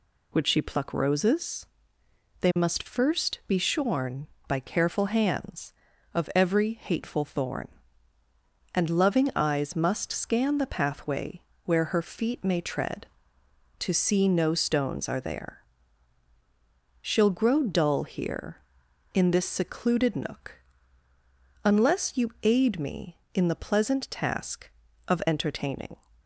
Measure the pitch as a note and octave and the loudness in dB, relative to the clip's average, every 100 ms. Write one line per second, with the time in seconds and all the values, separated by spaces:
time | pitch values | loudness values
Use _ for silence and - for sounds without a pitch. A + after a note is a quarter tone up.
0 | _ _ _ D#3+ D3 D3 - D3 - C#3+ | _ _ _ -2 0 0 0 -4 -4 -2
1 | C#3 D3 G#3 E4 - - - _ _ _ | 0 2 2 2 -2 -12 -14 _ _ _
2 | _ _ _ _ F#3 F3 E3+ - - - | _ _ _ _ 0 2 0 -2 -6 0
3 | C4+ E4 - - - F#3+ - - C4+ D3 | 0 0 -4 -8 -2 -2 0 -2 -2 -2
4 | B2+ C3 D3+ - - C3+ - F3 E3+ - | -2 -6 -12 -18 -6 -6 -2 0 2 2
5 | G3 A3 G#3 C#3+ - - - _ _ _ | 0 2 2 0 -6 -14 -18 _ _ _
6 | _ - D#3+ F#3 F#3 G3+ G#3+ A3+ - F3 | _ -4 0 2 4 2 0 -4 -2 -2
7 | - D3+ D3 - C3 - - - _ _ | 0 -4 -2 -2 -2 -4 -8 -16 _ _
8 | _ _ _ _ _ _ _ - D#3+ E3+ | _ _ _ _ _ _ _ -2 0 4
9 | F#3+ B3+ C4+ - D3+ D3 D3 E3 E3+ G#3+ | 4 4 2 0 0 0 -2 0 0 0
10 | - - - A3+ C4+ C#4+ C4+ - C#3+ D3 | -6 -8 -2 0 0 0 -2 0 -2 -2
11 | - C#3 D#3+ F3 _ _ - E3 D#3+ F3 | -4 -4 -4 -12 _ _ 0 0 2 -2
12 | - - A3+ B3 F#3+ F3 - - - - | -4 -4 -4 -2 -2 -2 -2 -4 -4 -6
13 | - _ _ _ _ _ _ _ - F3 | -12 _ _ _ _ _ _ _ -4 -2
14 | - G3+ F#3+ F3 D#3+ D#3+ - D3 C3+ C#3 | 0 2 4 4 2 0 0 0 0 -4
15 | - B2+ - - - - _ _ _ _ | -4 -6 -6 -8 -10 -16 _ _ _ _
16 | _ _ _ _ _ _ _ _ _ _ | _ _ _ _ _ _ _ _ _ _
17 | - - G#3 F3+ A3+ D4 B3 E3 D3 C#3 | -4 2 2 4 2 2 2 2 2 0
18 | D3 - - - - - _ _ _ _ | -2 -6 -6 -6 -8 -16 _ _ _ _
19 | _ G3 F3+ F3+ - - F3+ - A#3 A#3+ | _ 2 4 4 0 -6 -6 -2 0 2
20 | B3 E3+ - - - - _ _ _ _ | 2 0 -8 -12 -18 -20 _ _ _ _
21 | _ _ _ _ _ _ G#3 G#3 B3 G4 | _ _ _ _ _ _ 2 4 4 2
22 | - - A#3 - A3 B3 C4 F3 D3 - | -2 -2 -4 0 2 4 2 0 -6 -8
23 | - - _ - F3+ D#3+ - G#3 G#3+ C4+ | -12 -16 _ 0 2 0 0 0 2 -2
24 | - - - - - - - _ _ _ | -2 -6 -4 -4 -8 -14 -14 _ _ _
25 | - F3 - D3+ D#3 - C#3 - - - | -2 0 0 0 -2 -4 -6 -4 -10 -14
26 | _ _ | _ _